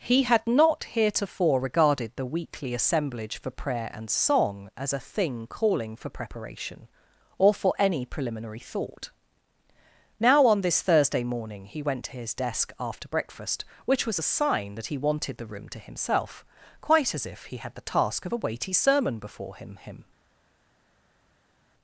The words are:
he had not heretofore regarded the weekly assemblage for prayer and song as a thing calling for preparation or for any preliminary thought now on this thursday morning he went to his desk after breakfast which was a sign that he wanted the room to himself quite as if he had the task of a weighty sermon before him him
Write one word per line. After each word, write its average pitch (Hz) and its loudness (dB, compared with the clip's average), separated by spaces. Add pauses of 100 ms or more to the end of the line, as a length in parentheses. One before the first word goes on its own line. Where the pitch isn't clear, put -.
he 262 4
had 233 4
not 294 4
heretofore 190 2
regarded 135 2
the 135 -2
weekly 139 -4
assemblage 123 -2
for 131 -6
prayer 120 -4
and 113 -10
song 147 2
as 139 -4
a 135 -2
thing 131 -2
calling 117 0
for - -10
preparation - -10 (500)
or 196 6
for - 2
any 190 2
preliminary 113 -6
thought - -8 (1080)
now 262 8
on 208 6
this 180 2
thursday 147 4
morning 110 -4
he 151 -8
went 135 -2
to - -12
his 117 -8
desk - -4
after 117 -6
breakfast - -4 (180)
which 262 0
was 214 -2
a 160 -4
sign 104 -2
that 110 -8
he 147 -4
wanted 147 -2
the 117 -10
room 104 -10
to 113 -10
himself - -4 (360)
quite 311 2
as 143 -6
if 87 -12
he 127 -8
had 123 -10
the - -14
task - 0
of 180 -4
a 233 -2
weighty 135 -4
sermon 254 2
before 101 -10
him 101 -12
him 101 -12 (1800)